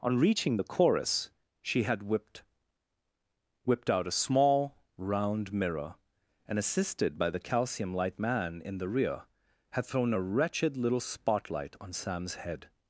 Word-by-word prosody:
On 125 0 +3
reaching 165 - +4
the 95 - +1
chorus - - +3 0.3
she - - +1
had 100 - -1
whipped 110 +2 -3 1.2
whipped 120 -1 +2
out 90 -1 +1
a 90 - +2
small, 140 +1 +4
round 100 +1 -1
mirror 85 -7 -2 0.5
and, 105 - -3
assisted 190 - 0
by 85 -1 +2
the 90 +1 -4
calcium 120 -6 -1
light 90 +1 -2
man 105 -8 -1
in 100 +2 -7
the 95 0 -4
rear, 130 +4 0 0.5
had - - -2
thrown 125 -3 +1
a 110 - +2
wretched 140 - +1
little 125 0 +1
spotlight - - -2
on 90 -3 -12
Sam's 90 -1 -4
head. - - -8
105 Hz, 150 wpm, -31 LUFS, 95-125 Hz, 1.2 s, reaching